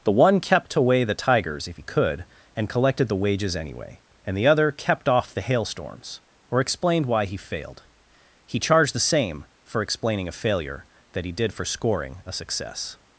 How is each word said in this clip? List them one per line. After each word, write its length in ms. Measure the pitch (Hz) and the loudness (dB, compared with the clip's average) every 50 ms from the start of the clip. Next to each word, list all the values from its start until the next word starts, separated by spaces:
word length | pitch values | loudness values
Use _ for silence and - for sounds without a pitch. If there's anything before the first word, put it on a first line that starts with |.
| _ | _
The 80 | 113 | 4
one 280 | 98 110 151 185 202 185 | 6 8 8 8 6 4
kept 360 | - - 190 175 - - - | 4 4 2 2 2 0 0
away 280 | 156 131 123 127 127 123 | 2 4 6 4 4 4
the 100 | 104 98 | 0 -2
tigers 540 | - - - 127 113 87 80 73 71 - | -2 2 4 4 4 2 -2 -6 -6 -8
if 100 | 90 85 | -12 -12
he 60 | - 78 | -14 -14
could, 420 | - - 156 123 87 73 80 87 - - - - _ _ | -4 0 0 0 0 0 -4 -10 -16 -18 -20 -20 _ _
and 140 | 113 107 98 | -6 -4 -2
collected 380 | - 123 127 135 127 - 135 | 0 2 2 2 2 0 0
the 80 | 107 104 | 0 0
wages 400 | 95 98 101 101 92 104 95 85 | 0 0 0 0 0 -2 -4 -4
anyway, 460 | 85 80 76 60 60 - - - - _ _ _ _ _ | -4 -6 -8 -10 -12 -12 -14 -16 -20 _ _ _ _ _
and 100 | 107 95 | -4 -2
the 120 | 98 110 | 2 4
other 240 | 139 156 151 156 151 | 4 4 4 2 0
kept 360 | 143 - - - 165 - - | -2 -2 -2 -2 -2 0 0
off 260 | 143 127 123 - - - | 2 2 2 0 -2 -8
the 80 | 101 | -8
hailstorms, 800 | 92 - 131 120 104 - - - 78 53 - - - - - - _ _ _ _ _ _ | -4 -2 -2 -2 -2 -4 -8 -10 -10 -12 -14 -14 -16 -16 -16 -16 _ _ _ _ _ _
or 100 | 123 123 | -2 -2
explained 460 | 131 - - - - 175 170 165 147 | 0 -2 -4 -2 0 0 2 2 0
why 200 | 123 117 110 104 | 2 0 0 0
he 120 | 90 101 | -2 -6
failed. 460 | 95 - - 101 80 67 - 64 - - _ _ _ _ _ _ _ _ _ _ _ _ | -10 -8 -8 -8 -8 -8 -10 -16 -18 -20 _ _ _ _ _ _ _ _ _ _ _ _
He 140 | - - 123 | -6 -4 -4
charged 340 | - - 160 160 156 131 - | 2 4 6 6 6 4 0
the 60 | 123 | -2
same 460 | - - 170 151 123 92 76 71 - _ _ _ _ | 0 2 2 2 2 0 -6 -10 -12 _ _ _ _
for 180 | - - 113 | -4 -2 -2
explaining 460 | 104 - - - - 113 107 101 92 87 | -2 -2 -4 -4 -2 -2 -2 -2 -2 -6
a 40 | |
failure 540 | - - - 113 104 90 78 69 69 71 - _ _ _ _ _ | -8 -2 -2 0 0 0 -2 -4 -8 -12 -14 _ _ _ _ _
that 140 | - 95 85 | -8 -6 -6
he 60 | 90 | -4
did 200 | 85 98 117 107 | -2 -2 -2 -2
for 120 | - - 90 | -2 -4 -6
scoring 560 | - - - - 117 104 85 69 65 65 90 - | -6 -6 -2 0 0 0 0 -2 -6 -10 -14 -12
a 60 | 92 | -12
success. 640 | - - - - - - - 58 - - - - - _ _ _ _ | -10 -10 -8 -8 -8 -8 -8 -8 -10 -10 -12 -12 -14 _ _ _ _